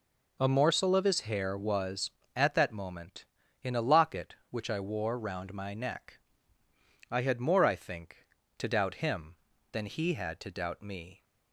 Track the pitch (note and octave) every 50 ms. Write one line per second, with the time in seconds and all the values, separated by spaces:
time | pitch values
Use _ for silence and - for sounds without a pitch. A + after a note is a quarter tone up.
0 | _ _ _ _ _ _ _ _ C3+ C3 C3+ C3+ C#3+ E3 D#3+ - G3 F#3 F#3 F#3+
1 | F#3 G3+ F3+ - - G#2 A2 G2+ F#2+ F#2+ G2 G2 G2+ G#2+ G#2 G2 F#2+ F#2 G2 G2
2 | - - _ _ _ _ _ B2 C#3 D3+ - E3+ D3 - A2+ G2+ G2 F#2 F2+ F2
3 | E2+ F#2+ _ - - _ _ _ _ _ _ _ - B2+ B2 A#2+ A#2 B2 D3 E3
4 | D#3 - - F2+ F2 _ - _ _ _ - A#2 - - A2 G2+ G2 G2+ G#2+ G#2+
5 | G#2+ A2 A#2+ B2 A2 G2+ F#2 F#2 F#2+ F#2+ G2 G2 G2 G2+ G2+ G#2+ B2 A#2+ F#2+ -
6 | _ - - - _ _ _ _ _ _ _ _ _ _ _ _ _ _ _ _
7 | - _ A#2+ B2+ B2 C3+ B2+ A#2+ B2 D3 F3+ G3 E3 A#2+ F#2+ - - - F2+ E2+
8 | E2 _ - - _ _ _ _ _ _ _ _ - A2 A2 G#2+ G2 F#2+ - -
9 | - D#3 A#2 E2+ D#2 D#2 E2 _ _ _ _ _ _ _ - A2+ G#2 G2+ - -
10 | D#3+ F3 D#3+ G#2 F#2+ E2 D#2+ - - G#2 F2+ - F2 E2+ E2+ _ - G2+ G2 F2
11 | E2 D#2+ - _ _ _ _ _ _ _